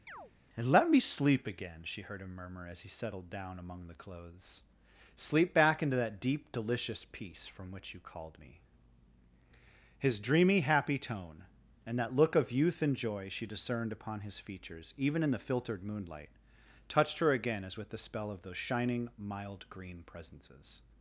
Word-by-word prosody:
"And 120 +3 -2
let 330 - +8
me 290 -4 +9
sleep 140 - +5
again," 85 -4 -10
she 95 +5 -6
heard 100 0 -11
him 95 -1 -13
murmur 90 -1 -13
as 85 0 -12
he 100 - -14
settled 95 -3 -7
down 95 -1 -10
among 90 -1 -13
the 85 - -17
clothes, 85 0 -14 0.5
"sleep 165 +5 +3
back 155 -1 +7
into 140 -5 +1
that 110 -5 -2
deep, 140 +4 -2
delicious 120 +1 -3
peace - - -11
from 95 -1 -14
which 95 0 -11
you 90 - -16
called 80 -2 -14
me." - - -23 1.4
His 130 -6 +1
dreamy, 175 - +6
happy 145 -2 +3
tone, 95 - -9 0.4
and 115 +2 -4
that 120 +1 -2
look 155 +4 +5
of - - +4
youth 155 +6 +2
and 140 -4 +2
joy 105 -5 -5
she 115 +4 -5
discerned 110 +2 -2
upon 110 -1 -9
his 100 -2 -9
features 85 -5 -12
even 145 +4 +1
in 150 - +2
the 125 -6 0
filtered 120 -7 -4
moonlight, 90 -8 -9 0.6
touched 150 +1 +3
her 155 -3 +5
again 115 -6 -1
as 95 +1 -10
with 105 -1 -10
the 110 - -9
spell 105 -1 -5
of 95 -4 -10
those 90 -2 -10
shining, 120 -1 -1
mild 100 -2 -10
green 90 -2 -14
presences. - - -17
105 Hz, 175 wpm, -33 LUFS, 95-130 Hz, 1.4 s, me